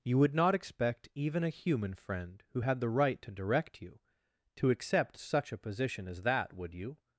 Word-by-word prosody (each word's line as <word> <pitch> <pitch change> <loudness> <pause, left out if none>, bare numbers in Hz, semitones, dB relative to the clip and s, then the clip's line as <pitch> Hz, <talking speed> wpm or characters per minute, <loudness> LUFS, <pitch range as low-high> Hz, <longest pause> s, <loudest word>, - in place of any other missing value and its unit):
You 125 +1 +2
would 145 +1 +7
not 170 +5 +6
expect 120 -10 -2
even 155 +4 -1
a 165 - +2
human 150 - -1
friend 95 0 -8
who 125 - -3
had 130 +1 +1
the 120 -2 0
right 135 +1 +3
to 115 - -12
direct 105 +11 -1
you, - - -15 0.6
to 135 - +3
accept 125 - +2
such - - -1
a - - -6
position 105 -3 -4
as 90 0 -10
that, - - +1
would 90 -2 -9
you 125 +12 -9
125 Hz, 200 wpm, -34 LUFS, 100-145 Hz, 0.6 s, would